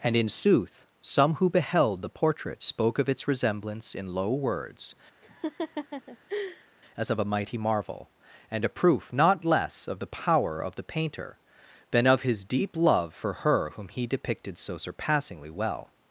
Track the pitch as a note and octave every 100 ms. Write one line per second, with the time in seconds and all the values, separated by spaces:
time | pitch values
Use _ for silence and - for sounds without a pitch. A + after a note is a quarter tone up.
0 | A#2+ A#2 A2 - G3+ D#3 F2 - _ _
1 | - - C#3+ D#3 F#3 F3+ C#3+ F3+ B2+ F#2
2 | F#2+ - D#3 - F2+ - - - A2+ A2+
3 | C3+ C3 - C3 A#2 G#2 G#2+ G#2+ - G2
4 | F#2+ F2+ G2 C#3 C3 E2+ A#1 - - -
5 | - _ - - G#4 - D#4+ - C#4+ C4+
6 | - A#3+ _ G#4 F#4+ F4 _ _ - -
7 | A2+ A2 G2+ G#2 G2+ A2+ G#2+ G#2+ - -
8 | - _ _ - _ A2 G#2 - F3 B2
9 | - B2+ E3 G3 D#3+ C#3+ D#2+ - - F#2
10 | - - - D#3+ F#2+ D#2 F#2 - - D#3
11 | D#3+ - - - _ _ - - _ A#2+
12 | B2+ C3 C3 G#2+ F#2 B2+ G3 D#3+ E3 G2+
13 | E2+ - G#2+ F#2 D3+ B2 D#2 - G2 -
14 | A#2+ C3 - A#2 G2+ F2 - E2+ - -
15 | - D3+ - E2 D#2 D#2+ G#2+ C2 - _
16 | _